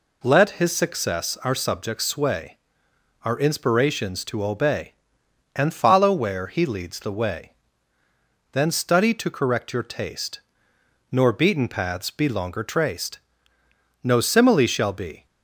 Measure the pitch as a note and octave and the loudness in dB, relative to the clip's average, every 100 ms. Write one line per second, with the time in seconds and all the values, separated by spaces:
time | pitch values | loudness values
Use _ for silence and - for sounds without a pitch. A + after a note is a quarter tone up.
0 | _ _ A#2+ D3+ G#3 - F3 - - - | _ _ 4 4 4 2 -2 0 -4 -4
1 | - E2+ - - B2+ C3 - F2+ A2+ G#2+ | -4 -4 -6 -6 -4 -2 -2 -4 -6 -6
2 | - - C#3+ F2+ D#2 _ _ _ _ _ | -6 -2 -2 -2 -8 _ _ _ _ _
3 | _ _ A2+ A#2 C#3+ D3+ B2+ A#2 C#3+ - | _ _ -6 0 0 0 0 2 2 0
4 | G#2 F2+ - A2 G2+ G#2 D3 G#2 D#2+ _ | -6 -8 -8 -6 -4 -2 -2 -2 -8 _
5 | _ _ _ _ _ - D3 - A#2+ F#3+ | _ _ _ _ _ -2 -2 2 6 6
6 | G3 F#3 G#2+ F#2+ F#2 - E3 G2+ F2 - | 6 2 -2 -4 -6 -2 -2 -4 -8 -10
7 | A2 G2+ A2+ D#2+ - _ _ _ _ _ | -8 -4 -4 -4 -12 _ _ _ _ _
8 | _ _ _ _ _ C3+ D#3 - - F3 | _ _ _ _ _ -2 0 -2 2 2
9 | A3 A3+ E3+ - C3+ A#2 - B2 - - | 4 0 -6 -2 -2 -2 -2 -6 -6 -8
10 | F2+ C#2+ - - _ _ _ _ _ _ | -8 -8 -10 -12 _ _ _ _ _ _
11 | _ B2+ B2+ A2+ E3+ E3 A#2+ - F2+ F2+ | _ 4 4 4 2 2 -2 -2 -4 -4
12 | - - D3 G#2 F2+ G2 A2 E3 D3 F2 | -8 -2 -2 -2 -4 -6 -4 -2 -2 -4
13 | - - _ _ _ _ _ _ _ _ | -10 -12 _ _ _ _ _ _ _ _
14 | B2 B2 - A3 B3+ F#3 A#2 - G#2+ F#2 | 2 2 4 6 6 6 4 2 -2 -2
15 | F2 - _ _ | -10 -12 _ _